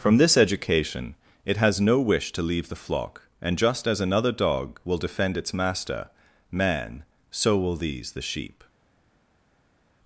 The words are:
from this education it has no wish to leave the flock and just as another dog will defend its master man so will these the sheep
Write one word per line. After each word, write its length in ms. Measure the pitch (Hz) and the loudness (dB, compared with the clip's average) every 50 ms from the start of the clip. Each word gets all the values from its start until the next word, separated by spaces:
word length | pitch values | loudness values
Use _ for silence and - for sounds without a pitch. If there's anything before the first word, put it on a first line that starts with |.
from 160 | - 107 110 | 6 6 6
this 180 | 120 160 165 - | 6 6 6 6
education 760 | 131 110 90 98 - - - 87 80 73 - - 64 64 58 - _ _ _ _ _ _ | 6 6 4 4 -4 0 2 2 2 2 0 -6 -8 -10 -10 -14 _ _ _ _ _ _
it 120 | - 101 | -4 0
has 220 | 104 110 107 98 95 | 2 2 2 4 4
no 200 | 101 107 120 135 | 2 4 4 2
wish 320 | 135 107 92 73 - - | 4 2 2 0 0 -4
to 100 | - - | -6 -4
leave 280 | 85 82 87 85 80 - | -2 -2 -2 -4 -4 -6
the 120 | - - | -12 -14
flock 400 | - - 80 67 58 - _ - _ _ _ _ | -6 -4 -4 -4 -4 -8 _ -20 _ _ _ _
and 180 | - 85 90 82 | -4 -4 0 2
just 260 | 113 113 127 - - | 2 2 0 0 -2
as 140 | 117 107 90 | -2 -2 0
another 320 | 98 92 95 107 120 127 | 0 0 2 2 2 0
dog 480 | 110 - 104 85 71 65 67 69 - - _ | 0 0 0 0 0 -2 -4 -8 -12 -12 _
will 140 | 87 90 82 | -4 -2 -2
defend 400 | 90 85 - - 98 92 90 101 | -2 -6 -2 -2 -2 -2 -2 -4
its 160 | - - - | -6 -4 -4
master 560 | 92 92 92 92 - - - 67 55 50 - _ _ _ _ _ _ _ _ | -2 -2 -2 -4 -6 -6 -8 -8 -8 -8 -14 _ _ _ _ _ _ _ _
man 520 | - 90 95 92 82 69 58 55 60 71 - _ _ _ _ _ | -4 -2 0 0 0 -2 -6 -8 -14 -16 -18 _ _ _ _ _
so 260 | - - - 113 104 | -10 -2 0 2 2
will 200 | 98 92 90 87 | 2 0 0 -2
these 340 | 76 85 80 69 60 57 - | -2 -4 -4 -4 -6 -10 -10
the 100 | - 65 | -10 -10
sheep 420 | 67 - - 78 58 - _ _ - _ _ _ _ _ _ _ _ _ _ _ _ _ _ _ _ _ _ _ _ _ _ _ _ _ _ _ _ | -10 -8 -8 -8 -10 -12 _ _ -20 _ _ _ _ _ _ _ _ _ _ _ _ _ _ _ _ _ _ _ _ _ _ _ _ _ _ _ _